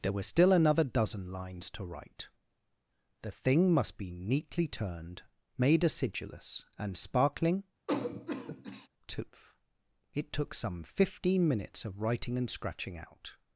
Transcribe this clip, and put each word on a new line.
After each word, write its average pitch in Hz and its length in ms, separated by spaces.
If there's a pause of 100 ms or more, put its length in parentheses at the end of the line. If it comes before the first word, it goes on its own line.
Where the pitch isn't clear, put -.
There 98 100
were 98 120
still 180 320
another 160 300
dozen 107 480
lines 92 400
to - 140
write. - 440 (920)
The 107 100
thing 170 420
must 139 240
be 90 140
neatly 123 560
turned, 87 560 (340)
made 151 260
acidulous, - 840 (120)
and 101 200
sparkling; 165 680 (1400)
tooth - 480 (600)
it - 160
took - 220
some 87 280
fifteen 185 640
minutes - 380
of 101 160
writing 120 380
and 123 100
scratching - 480
out. - 400 (180)